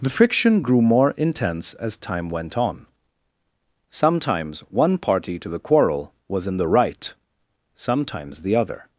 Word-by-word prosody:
The 135 - 0
friction 230 - +4
grew 125 -1 +3
more 120 +4 +5
intense 150 - -1
as 110 -1 -2
time 85 -5 -5
went 80 -1 -7
on. - - -2 1.0
Sometimes 135 - 0
one 185 +3 +2
party 95 - -2
to - - -11
the 85 - -6
quarrel 110 - +2
was 95 0 -4
in 95 - -3
the 95 - -1
right, - - +1 0.6
sometimes 80 - -4
the 95 +6 0
other. 115 -2 -2
110 Hz, 145 wpm, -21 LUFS, -, 1.0 s, more